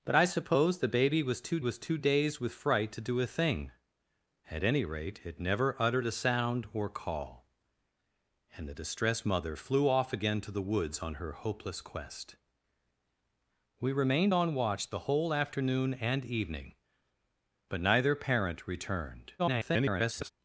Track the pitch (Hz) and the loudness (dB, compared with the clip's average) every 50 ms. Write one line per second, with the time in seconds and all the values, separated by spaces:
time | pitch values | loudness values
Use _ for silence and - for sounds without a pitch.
0 | _ - 131 151 175 180 - 170 - - - 135 151 175 180 - - 113 107 120 | _ 4 6 6 6 6 2 -2 0 4 4 4 4 4 2 0 0 0 4 4
1 | 131 139 151 160 147 127 120 - - - 165 165 131 120 113 - - - 165 151 | 4 4 4 2 0 0 -2 -4 -2 -4 -4 -2 0 -2 -4 -4 -4 -4 -4 2
2 | - 143 143 147 147 151 147 - 123 113 - - - 147 131 107 110 110 - - | 2 2 4 4 2 0 -2 -2 -4 -6 -6 -2 0 2 2 2 2 -2 -4 -8
3 | 110 123 123 123 127 120 - - 165 160 113 76 71 71 - _ _ _ _ _ | -4 -2 0 0 0 -2 0 0 0 0 0 -2 -4 -8 -12 _ _ _ _ _
4 | _ _ _ _ _ _ _ _ _ - - 80 92 107 139 147 104 76 80 78 | _ _ _ _ _ _ _ _ _ -10 -4 0 0 2 2 2 0 -2 -4 -6
5 | 78 92 - - - 85 80 - 87 90 98 107 131 135 - - 113 117 120 127 | -6 -6 -8 -8 -12 -12 -8 -4 0 0 2 2 2 0 0 2 0 2 2 2
6 | 123 117 104 - - 127 120 123 120 120 123 123 110 104 - 110 104 98 - - | 0 -2 -4 0 0 0 0 2 0 0 -2 -2 -4 -4 -4 -4 -4 -4 -6 -6
7 | - - 80 76 69 64 - - _ _ _ _ _ _ _ _ _ _ _ _ | -6 -4 -4 -4 -6 -8 -12 -20 _ _ _ _ _ _ _ _ _ _ _ _
8 | _ _ _ _ _ _ _ _ _ _ - - 80 71 71 - 80 - - - | _ _ _ _ _ _ _ _ _ _ -12 -10 -8 -8 -8 -8 -6 -8 -2 0
9 | 113 110 117 - - 104 98 87 78 80 78 - - - 131 139 143 139 131 131 | 0 0 0 0 0 2 2 2 0 -2 -6 -8 -4 0 2 2 4 4 4 2
10 | 127 - - 101 98 107 107 107 101 107 98 101 92 98 107 104 82 78 76 - | 2 0 -4 -2 0 0 0 0 -4 -4 -4 -4 -2 0 0 0 0 0 -4 -4
11 | 87 80 80 76 85 80 76 - - 110 101 - - 98 87 - - - - 80 | -6 -6 -6 -6 -8 -8 -8 -6 -6 -6 -6 -4 -8 -8 -8 -8 -12 -10 -10 -10
12 | 71 67 - - - - - _ _ _ _ _ _ _ _ _ _ _ _ _ | -10 -10 -14 -14 -14 -16 -18 _ _ _ _ _ _ _ _ _ _ _ _ _
13 | _ _ _ _ _ _ _ _ _ _ _ _ _ _ _ _ 123 131 135 139 | _ _ _ _ _ _ _ _ _ _ _ _ _ _ _ _ -2 0 2 2
14 | 135 131 131 151 185 208 185 175 175 170 151 131 120 107 101 98 - - - 95 | 2 4 4 4 4 4 4 4 2 2 2 2 2 2 0 -2 -4 -6 -6 -4
15 | - - 143 147 165 170 151 147 143 - - 143 135 131 131 131 131 135 131 131 | 0 0 2 2 2 0 0 0 -2 -2 -2 0 0 2 2 2 0 0 -2 -2
16 | 113 117 131 139 123 120 120 113 101 78 80 71 65 64 - _ _ _ _ _ | -2 0 0 -2 -2 -2 -2 -2 -2 -2 -4 -8 -8 -12 -18 _ _ _ _ _
17 | _ _ _ _ _ _ _ _ _ _ _ _ _ _ - 87 87 98 107 123 | _ _ _ _ _ _ _ _ _ _ _ _ _ _ -4 2 4 6 6 6
18 | 123 143 147 143 - 139 131 113 98 87 82 - - - 90 87 - - 98 87 | 6 2 0 0 0 0 2 2 2 0 -2 -4 -6 -6 -6 -6 -4 -4 -2 -4
19 | 78 65 62 60 - - - - 180 165 131 117 - - 117 110 139 120 98 90 | -4 -6 -10 -14 -16 -20 -6 -2 -2 0 0 -2 -2 0 0 2 2 2 2 2
20 | 117 117 - - - - _ _ | 0 0 0 -6 -10 -12 _ _